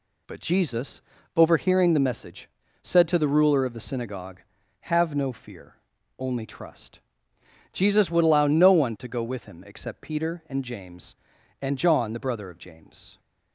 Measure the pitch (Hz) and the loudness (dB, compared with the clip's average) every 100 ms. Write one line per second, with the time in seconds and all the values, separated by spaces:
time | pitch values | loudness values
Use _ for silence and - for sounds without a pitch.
0 | _ _ - 85 - 185 170 117 135 - | _ _ -16 -12 -2 0 0 -4 -8 -14
1 | _ _ _ - 160 165 - 185 180 156 | _ _ _ 4 6 4 2 2 4 4
2 | 135 117 90 - - _ _ _ - 180 | 0 -2 -10 -16 -20 _ _ _ 2 2
3 | 170 175 147 147 151 143 131 117 - 127 | 4 0 2 2 4 2 0 -6 -8 -6
4 | 117 98 92 90 _ _ _ _ - 170 | -6 -8 -10 -14 _ _ _ _ -2 0
5 | 170 143 139 120 - 90 73 _ _ _ | 2 0 -2 -6 -14 -18 -18 _ _ _
6 | _ - 131 123 110 - 92 - - - | _ -8 -4 -4 -6 -12 -14 -14 -20 -20
7 | _ _ _ _ _ _ _ - 104 101 | _ _ _ _ _ _ _ 0 2 2
8 | 190 170 165 147 147 156 185 185 123 110 | 2 2 4 4 4 6 6 6 2 -2
9 | 123 120 117 127 - 85 90 - 117 104 | -6 -4 -4 -6 -8 -16 -14 -8 -8 -8
10 | - 151 160 170 _ 135 123 110 90 87 | -6 -4 -4 -6 _ -6 -4 -8 -10 -14
11 | - - _ _ _ _ 139 135 175 147 | -18 -20 _ _ _ _ -6 0 2 2
12 | 110 113 131 113 98 85 90 80 - - | 0 -4 -4 -4 -8 -12 -16 -18 -20 -20
13 | - - _ _ _ | -20 -20 _ _ _